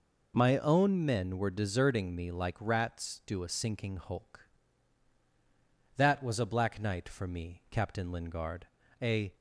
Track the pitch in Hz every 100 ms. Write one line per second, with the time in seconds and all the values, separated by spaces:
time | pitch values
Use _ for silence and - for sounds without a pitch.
0 | _ _ _ 117 123 135 147 165 202 190
1 | 151 110 90 92 101 92 104 110 139 117
2 | 92 87 87 87 90 - 107 113 113 -
3 | - - - 98 85 - 117 101 101 92
4 | - 90 _ - - _ _ _ _ _
5 | _ _ _ _ _ _ _ _ _ -
6 | 143 143 127 107 107 117 113 - 107 90
7 | - - 92 87 82 87 _ - 98 -
8 | 87 87 85 82 80 87 - _ _ _
9 | 120 110 101 _